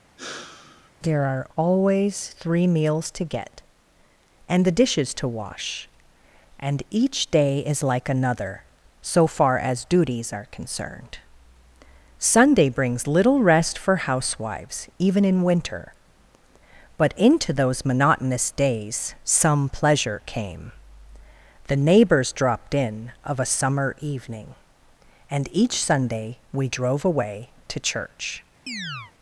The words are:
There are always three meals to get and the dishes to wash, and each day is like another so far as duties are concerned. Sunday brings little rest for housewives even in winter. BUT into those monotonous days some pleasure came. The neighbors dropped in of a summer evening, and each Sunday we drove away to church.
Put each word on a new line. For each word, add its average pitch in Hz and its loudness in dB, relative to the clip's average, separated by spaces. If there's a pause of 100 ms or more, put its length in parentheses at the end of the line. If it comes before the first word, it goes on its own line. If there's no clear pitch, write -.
(1000)
There 151 0
are 135 -2
always 190 0
three 170 0
meals 156 0
to - -6
get - -10 (840)
and 180 2
the 180 4
dishes 170 0
to - -6
wash, - -10 (720)
and 139 -4
each 233 -2
day 143 2
is 147 -2
like 127 -2
another 123 -2 (400)
so 165 4
far 135 2
as 127 -2
duties 127 0
are 104 -10
concerned. - -12 (1000)
Sunday 226 6
brings 123 -2
little 214 4
rest 165 4
for 190 2
housewives - -6 (140)
even 190 4
in 185 2
winter. 175 -2 (1040)
BUT 151 2
into 247 4
those 131 0
monotonous 131 0
days - -2 (100)
some 147 2
pleasure 143 0
came. 98 -10 (960)
The 139 2
neighbors 165 6
dropped 123 -2
in 117 -4 (100)
of 139 -6
a 127 -2
summer 139 -2
evening, 123 -10 (760)
and 143 -2
each 226 0
Sunday 117 -2 (140)
we 135 -2
drove 127 -2
away 117 -2 (200)
to - -8
church. - -8 (760)